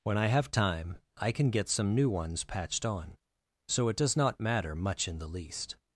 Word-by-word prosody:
When 105 -1 0
I 110 +1 +3
have 135 +4 +3
time 90 -5 0 0.2
I 115 - 0
can 135 +2 +2
get 105 -4 0
some 105 -2 +2
new 135 +3 +4
ones 85 -4 -3
patched - - -3
on; - - -5 0.5
so 120 -1 +3
it 110 - 0
does 150 -1 +3
not 140 -3 +3
matter 110 -9 -1
much 95 +3 -1
in 85 -3 -7
the 80 - -9
least." 85 0 -7
105 Hz, 210 wpm, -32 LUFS, 85-120 Hz, 0.5 s, new